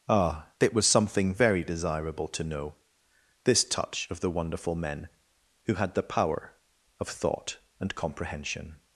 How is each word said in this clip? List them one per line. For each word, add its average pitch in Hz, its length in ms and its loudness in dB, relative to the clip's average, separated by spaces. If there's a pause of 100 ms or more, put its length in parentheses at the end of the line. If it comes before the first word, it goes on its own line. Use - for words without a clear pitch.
Ah, 85 420 2 (100)
it 117 140 4
was 110 140 2
something 101 460 4
very 101 300 4
desirable 80 680 -2
to - 140 -6
know, 76 320 -6 (680)
this 123 200 4
touch - 460 -4
of 87 100 -8
the 92 120 0
wonderful 82 440 -2
men 82 340 -4 (580)
who 110 80 2
had 92 180 -2
the 98 100 0
power - 520 -2 (440)
of - 80 -4
thought - 500 -4 (220)
and 95 160 -4
comprehension. 80 880 -8 (140)